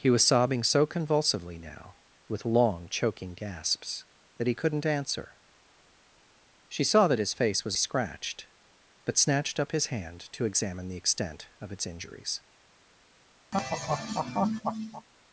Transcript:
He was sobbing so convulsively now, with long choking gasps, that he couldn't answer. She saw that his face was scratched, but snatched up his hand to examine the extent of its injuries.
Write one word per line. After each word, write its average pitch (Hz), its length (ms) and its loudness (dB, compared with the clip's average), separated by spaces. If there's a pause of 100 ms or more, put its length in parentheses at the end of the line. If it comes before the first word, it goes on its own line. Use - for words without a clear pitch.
He 139 80 6
was 123 160 8
sobbing 123 380 4
so 147 240 4
convulsively 147 720 0
now, 73 380 -14 (300)
with 107 160 -4
long 113 460 4
choking 95 460 -2
gasps, - 680 -6 (320)
that 117 100 0
he 120 80 2
couldn't 151 280 0
answer. - 540 -2 (1300)
She - 160 -2
saw 208 240 6
that 131 120 4
his 101 160 0
face 110 280 2
was 101 140 -4
scratched, - 720 -4 (560)
but - 120 -2
snatched 147 440 2
up 143 100 0
his 156 160 0
hand 85 460 -8
to 123 140 -2
examine 92 420 -2
the 92 80 -6
extent 82 540 -4 (100)
of 98 100 -12
its 95 160 -8
injuries. - 560 -10 (3000)